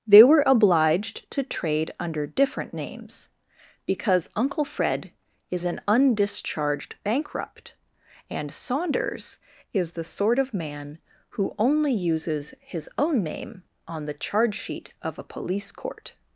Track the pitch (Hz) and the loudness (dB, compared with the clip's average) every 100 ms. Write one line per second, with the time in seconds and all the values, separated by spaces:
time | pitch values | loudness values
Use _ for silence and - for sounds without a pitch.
0 | - 202 247 311 - 247 202 165 160 175 | 10 10 10 8 6 6 6 4 4 2
1 | 214 - _ - 269 - 160 151 156 - | -2 -12 _ -6 -4 -4 -2 -2 -4 -6
2 | 170 156 151 202 269 - - 165 143 - | -6 -4 -4 2 2 0 -6 -6 -8 -10
3 | - - - _ _ _ - _ - 190 | -6 -6 -6 _ _ _ -20 _ -4 -2
4 | - 180 - - 269 - 285 - 156 139 | 2 2 0 -2 -2 0 -4 -2 -2 -2
5 | - _ _ _ _ 180 175 160 - 233 | -6 _ _ _ _ -4 -2 -4 0 2
6 | 269 202 202 - - - 147 143 - - | 4 2 0 -2 -8 -4 -2 -4 -8 -10
7 | 202 254 311 - - - - _ _ _ | -4 -4 -4 -10 -10 -14 -20 _ _ _
8 | _ - _ 160 147 - - 262 349 - | _ -20 _ -8 -6 -6 -4 -2 0 -2
9 | - - - - _ _ _ 190 170 - | -2 -4 -10 -14 _ _ _ -2 -2 -2
10 | 160 - 208 240 262 185 156 147 143 156 | -4 0 0 0 0 -4 -6 -8 -12 -14
11 | _ _ _ - 196 - 247 302 302 226 | _ _ _ -4 -4 0 2 2 0 0
12 | 175 160 165 151 143 - - 165 - - | 0 0 -2 -4 -6 -12 -10 -6 -4 -2
13 | 330 277 170 - - - _ _ - 165 | 0 0 -2 -6 -10 -14 _ _ -10 -8
14 | 147 147 - 208 233 - - 147 - _ | -8 -8 -4 0 0 -2 -8 -10 -10 _
15 | 160 160 - - - 202 - - - - | -10 -10 -12 -8 -4 -4 -4 -6 -8 -8
16 | - _ _ | -18 _ _